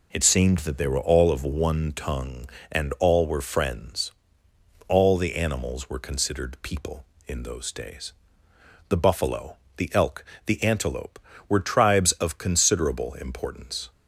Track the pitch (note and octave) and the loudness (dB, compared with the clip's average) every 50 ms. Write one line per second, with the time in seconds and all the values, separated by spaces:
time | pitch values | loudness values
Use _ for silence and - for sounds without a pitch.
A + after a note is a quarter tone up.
0 | _ _ - E2 - - - G2 F#2 F#2 F#2 E2+ - D#2+ C#2+ - C#2+ C2+ C2 C#2 | _ _ -4 0 2 4 4 6 6 6 4 2 0 -4 -4 -2 -2 -2 -2 -2
1 | - D#2+ E2+ E2+ E2+ E2+ D#2 C2+ C#2 C#2+ C#2+ D#2 E2 E2 D#2+ D#2 D#2+ D2+ D2 - | 2 6 6 8 8 6 4 0 -2 -4 -2 0 0 0 0 0 -2 -4 -6 -6
2 | - - D2+ C2+ B1+ C2 B1+ B1 B1 - - - - - - D#2+ D2+ C#2 C2+ - | -6 -4 -4 -4 -6 -8 -10 -12 -14 -16 -18 -20 -20 -6 -4 -4 -4 -4 -2 0
3 | F#2 F2+ E2+ E2+ E2 D#2 D#2+ C#2+ C#2 - - D#2+ D2 C2 A#1+ G#1+ A#1 - - - | 2 4 4 4 2 0 -2 -6 -6 -4 -2 -2 -2 -2 -4 -8 -14 -14 -10 -10
4 | - - _ _ _ _ _ _ _ _ _ _ _ _ _ _ - - F#2 F#2 | -10 -10 _ _ _ _ _ _ _ _ _ _ _ _ _ _ -4 2 4 4
5 | F#2+ F#2+ F#2+ F2 F2+ - - E2 E2+ D#2+ C#2 C2 B1 B1 B1+ C2 - _ C2+ C2 | 6 6 4 2 0 -4 -2 -2 -2 -2 -2 -4 -6 -8 -8 -8 -8 _ -10 -10
6 | - - D2 C#2 - - - - B1+ A#1+ - _ - - - - - - - C2+ | -8 -8 -6 -6 -4 -4 -4 -8 -8 -10 -10 _ -10 -10 -10 -8 -8 -12 -14 -14
7 | - _ _ _ _ - C2+ A#1+ A#1+ A#1+ B1 A#1+ B1 - - - A#1 G1+ G1+ - | -18 _ _ _ _ -10 -10 -10 -10 -10 -12 -10 -12 -12 -10 -10 -12 -12 -14 -14
8 | - - - _ _ _ _ _ _ _ _ _ _ - - _ _ _ - F2 | -16 -16 -16 _ _ _ _ _ _ _ _ _ _ -20 -20 _ _ _ -2 4
9 | E2 G2 F2+ - - C2 A#1+ - - - - _ _ _ _ - F#2 - - G#2 | 4 2 2 2 -2 -2 -2 -6 -8 -14 -20 _ _ _ _ -6 -6 0 2 2
10 | E2 - - - - - - - _ - G#2+ - - A2 A2+ G#2 - D2+ B1+ A#1+ | 2 2 -2 -12 -20 -20 -20 -10 _ -4 -2 0 2 0 0 0 -2 -4 -4 -4
11 | - - _ - _ _ - - - _ G#2 G2+ - - - B2+ A2+ G#2 G2+ G2 | -10 -12 _ -20 _ _ -20 -20 -2 _ 0 0 0 2 2 4 6 6 6 4
12 | F#2 F2 - _ F2 E2 - _ - F2+ F2 - - - G#2 E2+ D#2+ C#2+ C2 - | 4 2 0 _ -4 -4 -4 _ -4 0 2 4 4 4 4 4 2 0 0 -2
13 | A#1+ B1 - C#2 - C2 C2 - - C#2+ - - - - - - - - _ _ | -6 -8 -8 -10 -10 -10 -8 -8 -8 -8 -8 -12 -16 -12 -12 -12 -12 -14 _ _
14 | _ | _